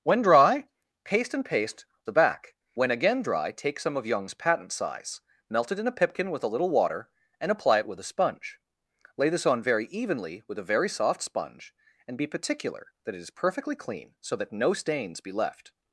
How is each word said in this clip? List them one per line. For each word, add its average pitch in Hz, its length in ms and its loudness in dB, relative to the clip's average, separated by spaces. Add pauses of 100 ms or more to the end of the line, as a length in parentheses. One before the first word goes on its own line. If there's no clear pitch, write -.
When 214 200 4
dry, 180 440 8 (380)
paste 233 260 -2
and 269 140 -2
paste 110 400 -2 (180)
the 110 80 -8
back. 127 420 2 (200)
When 123 180 2
again 190 300 2
dry, 85 300 -2
take - 280 -6
some 147 160 -4
of 120 100 -4
Young's 101 280 -4
patent 165 400 -2
size, - 480 -8 (280)
melt 117 220 -2
it 190 80 -2
in 226 80 -4
a 240 40 -2
pipkin 185 380 -2
with 139 140 -4
a 117 40 -2
little 143 220 0
water 98 400 2 (300)
and 170 100 -4
apply 131 280 4
it 107 100 0
with 95 100 -10
a - 120 -12
sponge. - 500 -2 (560)
Lay 143 140 2
this 165 160 -2
on 123 160 4
very 113 240 2
evenly 131 640 -6
with 101 100 -6
a 95 120 -10
very 143 200 2
soft - 320 0
sponge, 64 520 -8 (320)
and 127 120 -10
be 147 100 -2
particular - 600 -6 (180)
that 104 100 -6
it 87 60 -12
is 85 80 -16
perfectly 269 440 -4
clean, - 460 -10
so - 160 -6
that - 160 -8
no 113 220 0
stains 120 480 -6
be 95 100 -12
left. 101 400 -6 (220)